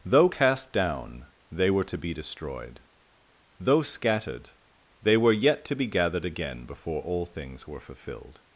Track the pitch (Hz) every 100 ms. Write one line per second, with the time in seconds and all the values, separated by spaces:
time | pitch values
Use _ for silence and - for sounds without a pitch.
0 | 92 131 180 - 135 135 - 104 90 69
1 | 55 62 62 _ _ 85 92 98 92 87
2 | 85 76 76 - 76 64 60 60 _ _
3 | _ _ _ _ _ _ 95 151 143 -
4 | 117 110 - 62 - _ _ _ _ _
5 | 107 113 117 107 135 - - 139 123 95
6 | 87 85 85 80 76 60 60 69 - 76
7 | 82 90 85 - 67 65 - 71 - 65
8 | - 58 60 - _